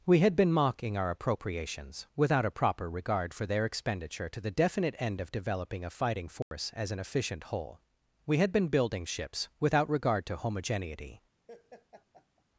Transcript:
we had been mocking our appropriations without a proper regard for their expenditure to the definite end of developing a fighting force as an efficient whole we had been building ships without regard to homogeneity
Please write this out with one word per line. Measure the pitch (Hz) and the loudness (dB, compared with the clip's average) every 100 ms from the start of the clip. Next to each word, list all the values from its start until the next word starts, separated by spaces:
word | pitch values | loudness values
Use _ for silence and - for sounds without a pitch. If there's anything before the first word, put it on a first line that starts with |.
we | - 175 | 8 8
had | 202 | 8
been | 170 185 | 6 6
mocking | 165 139 - 117 101 | 6 4 0 -2 0
our | 92 | 0
appropriations | 85 - 107 107 85 78 - 69 - - | 0 0 0 -2 -4 -4 -8 -10 -14 -10
without | - 147 143 | 0 4 4
a | 110 | 2
proper | - 117 - 85 | 2 0 2 -4
regard | 87 90 101 87 | -4 0 0 -2
for | - | -4
their | 101 104 | -2 0
expenditure | 110 - - 98 78 - 85 | 0 -2 -4 -4 -6 -8 -8
to | - | -4
the | 104 | -2
definite | 98 170 - 165 - | 2 2 2 -2 0
end | 117 95 | -4 -2
of | 90 | -4
developing | 110 95 95 90 98 | -4 -2 -4 -4 -6
a | 87 | -8
fighting | - 123 101 85 | -2 -2 0 -6
force | - - - - | -8 -8 -6 -8
as | - 104 | -4 -4
an | 98 | -4
efficient | 95 160 - 90 | -2 -2 -2 -6
whole | - 101 65 - _ _ _ _ | -6 -6 -6 -14 _ _ _ _
we | - 151 | -2 2
had | 196 | 2
been | 208 170 | 2 2
building | 143 117 92 | 2 2 -2
ships | 85 - - - - _ | -6 -6 -6 -6 -8 _
without | 151 147 151 | 2 4 2
regard | 147 127 104 | 0 2 0
to | - 87 | -2 -4
homogeneity | 120 101 - 107 87 73 69 - _ _ - 233 _ 254 _ - _ 165 _ _ _ | -4 -4 -4 -4 -4 -8 -12 -16 _ _ -20 -20 _ -20 _ -20 _ -20 _ _ _